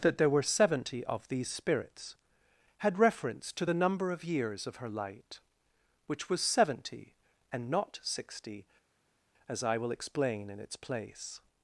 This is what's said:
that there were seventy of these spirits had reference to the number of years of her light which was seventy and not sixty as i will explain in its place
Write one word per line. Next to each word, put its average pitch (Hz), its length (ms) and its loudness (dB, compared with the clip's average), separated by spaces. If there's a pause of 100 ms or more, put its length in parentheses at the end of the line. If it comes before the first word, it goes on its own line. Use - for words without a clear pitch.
that 170 160 4
there 156 120 6
were 143 140 4
seventy 143 640 2
of - 220 -4
these 131 200 -2
spirits - 680 -2 (640)
had 196 180 2
reference 208 540 2
to - 160 -2
the 170 80 2
number 180 380 2
of 170 120 -6
years 123 420 -2
of 127 120 -8
her 123 100 -8
light 104 520 -6 (680)
which - 220 -4
was 180 100 0
seventy 127 720 2 (400)
and 123 180 -4
not 185 320 -2
sixty - 640 -10 (840)
as 123 140 -4
i 113 140 2
will 120 140 -2
explain 113 580 -2
in 101 120 -10
its - 160 -12
place - 640 -8 (220)